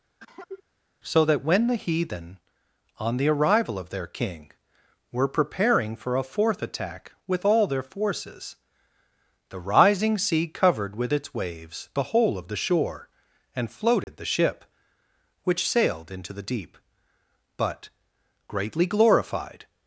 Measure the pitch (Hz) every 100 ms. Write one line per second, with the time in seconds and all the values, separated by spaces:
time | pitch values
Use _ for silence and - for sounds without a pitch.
0 | _ _ - - 349 381 _ _ _ _
1 | - 165 151 147 143 190 240 240 - 165
2 | 170 90 82 98 _ _ _ _ _ -
3 | 113 127 143 147 151 214 165 98 87 95
4 | 87 - 113 82 76 _ _ _ _ _
5 | _ 120 135 147 147 - 220 196 107 110
6 | 127 127 127 - 220 202 110 - 92 92
7 | - _ - 180 202 226 190 135 127 190
8 | 208 - - - - - _ _ _ _
9 | _ _ _ _ _ 95 90 107 185 196
10 | 110 107 - 160 165 - 185 123 101 104
11 | 120 147 - 117 92 82 82 - - -
12 | 131 226 220 98 90 104 - 175 107 78
13 | - _ _ _ _ - 117 - 220 233
14 | - - - - 160 - - _ _ _
15 | _ _ _ _ - 175 - 240 180 80
16 | 82 92 92 98 98 123 82 - _ _
17 | _ _ _ _ _ - 104 - - _
18 | _ _ _ _ - 101 107 156 180 208
19 | 226 160 - 87 69 - - _